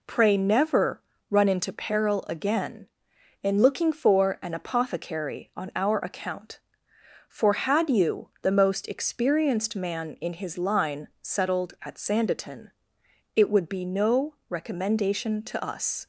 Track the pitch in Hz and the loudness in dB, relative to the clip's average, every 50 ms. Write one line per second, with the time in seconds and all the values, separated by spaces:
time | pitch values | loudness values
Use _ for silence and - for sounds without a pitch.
0 | _ - - - 226 214 202 196 190 196 208 247 311 311 - 208 175 143 - - | _ -6 2 4 4 4 4 4 2 4 4 4 2 2 2 2 2 2 -2 -6
1 | _ _ _ _ _ _ 202 202 208 196 190 180 - - 214 - - - 214 214 | _ _ _ _ _ _ 2 4 4 4 2 0 -2 -6 -8 -10 -6 -4 -2 0
2 | 214 214 208 202 - - 165 156 - 202 220 208 156 131 - - 185 _ _ _ | 0 0 0 -2 -2 -6 -8 -4 -2 -2 -2 -2 -2 -4 -8 -14 -20 _ _ _
3 | _ _ _ _ _ _ _ _ - 196 202 202 214 277 277 - 339 320 302 - | _ _ _ _ _ _ _ _ -2 0 4 6 6 4 4 4 0 0 0 4
4 | - 220 196 190 190 196 - - - 180 165 165 _ - - 240 254 - - 165 | 4 4 6 6 4 2 0 -4 -8 -8 -8 -8 _ -2 -2 -2 0 0 -4 -8
5 | - - 160 160 151 143 120 131 - _ _ 185 185 185 _ - 190 202 220 - | -6 -6 -6 -4 -4 -6 -6 -8 -12 _ _ -12 -12 -8 _ -2 0 0 0 0
6 | - 185 - - - 185 160 - 214 _ - _ _ _ _ _ _ _ _ _ | -2 -6 -10 -10 -10 -10 -10 -10 -14 _ -20 _ _ _ _ _ _ _ _ _
7 | _ - - - _ _ _ - - 208 202 - - 254 277 320 330 320 247 214 | _ -20 -20 -20 _ _ _ 2 4 4 4 2 0 2 2 2 2 2 4 4
8 | 175 156 120 - - _ _ _ - 190 196 196 196 196 190 - - - - - | 4 2 0 -4 -8 _ _ _ -2 2 4 4 4 4 2 -4 -6 -8 -8 -6
9 | - - - - 233 269 294 311 311 294 247 220 220 - - 202 180 175 170 165 | -6 -8 -4 0 0 2 2 2 2 2 0 0 -2 -4 -6 -4 -4 -4 -4 -6
10 | 160 160 - _ 165 175 170 165 196 175 160 175 175 190 214 202 165 151 143 147 | -6 -8 -8 _ -6 -6 -6 -6 -8 -8 -4 -4 -2 0 2 0 0 0 -4 -8
11 | 151 - _ _ - - - - 190 185 185 185 180 175 - _ - 147 - - | -10 -14 _ _ -12 -6 -2 -2 0 0 0 -2 -2 -4 -10 _ -14 -14 -12 -10
12 | - - 208 220 226 208 - - - 143 139 123 - - _ _ _ _ _ _ | -4 -2 0 0 2 0 -2 -4 -4 -12 -14 -14 -16 -20 _ _ _ _ _ _
13 | _ _ _ _ _ _ _ 226 208 - 208 196 170 - 196 185 180 180 185 196 | _ _ _ _ _ _ _ 4 4 6 4 2 2 0 -6 -4 -4 -2 0 0
14 | 208 220 240 262 285 311 _ _ _ _ 180 160 _ - 190 175 185 202 220 214 | 2 2 2 2 0 -2 _ _ _ _ -8 -6 _ -6 -6 -4 0 0 0 2
15 | 202 190 208 - - 220 214 214 220 - - - - - - - - - - - | 2 0 0 -2 -2 -2 -4 -4 -4 -6 -6 -6 -6 -6 -6 -6 -6 -6 -6 -6
16 | - | -10